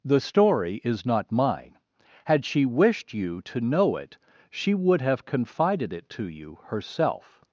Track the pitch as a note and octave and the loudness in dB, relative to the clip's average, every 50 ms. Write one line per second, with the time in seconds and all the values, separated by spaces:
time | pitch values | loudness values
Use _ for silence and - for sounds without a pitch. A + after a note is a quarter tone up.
0 | _ C3+ C#3 C#3 - - - G3+ G#3 G#3+ E3+ A2+ F2+ E2+ G2 - - A#2+ A#2 G#2 | _ 2 2 2 2 2 4 4 4 4 4 2 -2 -4 -6 -4 -4 -4 -4 -2
1 | - A#2+ A#2 G#2+ G2 _ A2+ A#2+ C3+ C3 F#2 C2+ B1 B1+ _ _ _ _ _ _ | 0 0 0 0 0 _ 0 2 2 2 0 -4 -8 -20 _ _ _ _ _ _
2 | _ _ - - _ - D#3 D3 - - - D3+ C#3 B2+ A#2 C3+ F#3+ A#3 A3 - | _ _ -20 -14 _ 0 0 0 0 0 0 0 0 2 4 4 4 4 4 0
3 | - - - G#2+ F#2+ F2 F2 F#2 - - - B2 A#2 A#2+ C#3 F3 G3+ D#3 F#2 D2+ | -8 -10 -6 -4 -4 -4 -4 -6 -10 -8 -6 -4 -2 0 2 2 2 2 0 -4
4 | C#2 C#2 - _ _ _ _ _ _ _ - - - G3 G#3 F#3+ F#3 F#3 F3+ D#3+ | -8 -12 -18 _ _ _ _ _ _ _ -12 -4 -2 -2 0 2 2 2 2 2
5 | B2+ C3 C3+ - _ - - B2+ A#2+ - - - D#3+ F3+ G3+ F3+ B2 F2 F2 E2 | 2 0 -2 -2 _ -4 -2 -2 -2 -4 -2 -2 0 0 0 -2 -4 -6 -6 -10
6 | _ _ - - G#2+ F2 D#2+ D#2 D2+ D2+ D#2 - _ - A2+ G#2+ G2 - - - | _ _ -10 -8 -8 -8 -8 -12 -14 -16 -16 -18 _ -8 -8 -8 -8 -8 -2 -2
7 | D#3+ B2+ C#2+ - - _ _ _ _ _ | 0 0 -2 -4 -12 _ _ _ _ _